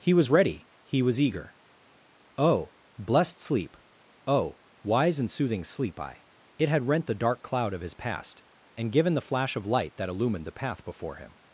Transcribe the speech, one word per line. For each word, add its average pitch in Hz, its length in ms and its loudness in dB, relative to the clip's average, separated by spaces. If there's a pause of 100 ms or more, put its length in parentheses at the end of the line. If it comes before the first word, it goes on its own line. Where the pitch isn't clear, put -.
He 180 120 4
was 151 160 6
ready, 113 360 4 (160)
he 131 200 0
was 123 180 2
eager. 104 360 -2 (760)
Oh, 135 360 2 (260)
blessed 120 420 2
sleep! 101 380 -2 (480)
Oh, 117 320 0 (240)
wise 139 380 2
and 117 100 0
soothing 113 340 -2
sleep 101 360 -4
I 69 260 -12 (320)
It 151 120 0
had 143 180 2
rent 156 180 2
the 120 80 -2
dark 117 300 0
cloud 120 280 -2
of 90 100 -6
his 87 120 -8
past - 480 -8 (340)
and 113 160 -4
given 160 220 4
the 151 80 0
flash 131 340 -2
of 98 120 -4
light 104 300 0
that 95 120 -4
illumined 92 380 -2
the 82 40 -8
path - 340 -8
before 82 320 -10
him. 58 240 -18 (140)